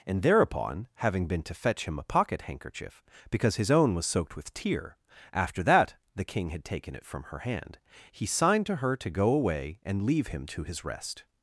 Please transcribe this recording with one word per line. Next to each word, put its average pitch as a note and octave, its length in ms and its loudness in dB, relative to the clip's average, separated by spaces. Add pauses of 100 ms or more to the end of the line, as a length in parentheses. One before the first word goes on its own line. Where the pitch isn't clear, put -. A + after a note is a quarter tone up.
And F#2+ 180 0
thereupon, A2+ 720 4
having F#2+ 320 0
been E2 160 -2
to - 100 -10
fetch - 320 -2
him D2+ 140 -4
a - 40 -8
pocket - 400 0
handkerchief, - 600 -12 (260)
because A2 260 2
his G#2+ 160 0
own C#3+ 240 6
was E2+ 100 -2
soaked - 300 -2
with - 180 -12
tear, - 440 -4 (360)
after F#2 300 -2
that D#3 320 4 (200)
the G2 100 -4
king F2+ 240 -2
had D#2+ 160 -8
taken C#2+ 300 -8
it - 100 -14
from C#2 180 -10
her - 160 -10
hand, - 380 -8 (340)
he - 160 -6
signed G3+ 400 2
to G3+ 100 -2
her C3 200 0
to G2 140 -6
go G2 200 4
away E2 520 0
and G2 200 -2
leave C#3 260 0
him C#2+ 180 -6
to - 160 -8
his D#2+ 220 -8
rest." - 400 -10 (180)